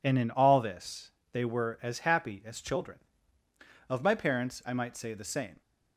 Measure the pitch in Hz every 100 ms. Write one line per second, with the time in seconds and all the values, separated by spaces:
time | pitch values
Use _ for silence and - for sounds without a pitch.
0 | 139 131 113 127 139 135 110 90 - -
1 | - _ _ 123 120 120 117 - 120 123
2 | - 165 - 98 110 - - 135 - -
3 | _ _ _ _ _ _ - - - 131
4 | 175 214 160 127 127 - 120 123 120 -
5 | 113 104 104 151 127 - _ _ _